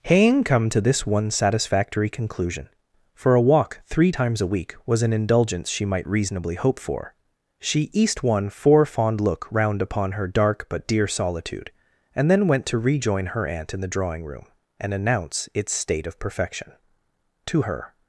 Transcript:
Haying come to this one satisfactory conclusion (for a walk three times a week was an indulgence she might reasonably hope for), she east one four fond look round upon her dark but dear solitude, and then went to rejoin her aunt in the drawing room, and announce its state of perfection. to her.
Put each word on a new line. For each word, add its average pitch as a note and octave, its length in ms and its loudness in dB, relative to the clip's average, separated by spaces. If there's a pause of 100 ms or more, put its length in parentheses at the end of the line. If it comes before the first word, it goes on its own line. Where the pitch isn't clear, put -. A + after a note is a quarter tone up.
Haying A3+ 400 4
come A#2 280 2
to A2+ 100 2
this A#2 240 0
one G#2 240 0
satisfactory G#2 800 0
conclusion F2 600 -6 (440)
(for C3 220 4
a B2 60 6
walk C3+ 440 2
three F3 260 2
times A#2+ 300 -2
a F#2+ 80 0
week F#2+ 260 -4 (120)
was A#2 160 0
an A2+ 100 2
indulgence A2 580 2
she - 140 -4
might F#2+ 240 -2
reasonably F#2+ 480 -2
hope C3 240 0
for), - 340 -8 (460)
she - 320 -2
east G#3+ 320 0
one G#2 240 0
four D3 380 4
fond A2 340 -2
look G2+ 320 0
round G#2+ 300 0
upon F#2+ 320 -4
her G2 120 -6
dark G#2 440 0
but F2 180 -6
dear G#2+ 180 2
solitude, F2 640 -6 (460)
and D3 160 2
then G3 160 4
went C3+ 180 2
to B2 120 -2
rejoin A2+ 480 0
her G2+ 200 -4
aunt D#2+ 280 -8
in F#2+ 80 -8
the F#2+ 60 -6
drawing F2 360 -4
room, C#2+ 220 -14 (340)
and G2+ 140 -6
announce G2 600 -4
its E2+ 200 -4
state D#2+ 340 -4
of E2 100 -10
perfection. - 540 -6 (760)
to D3+ 180 0
her. D#2 280 -8 (180)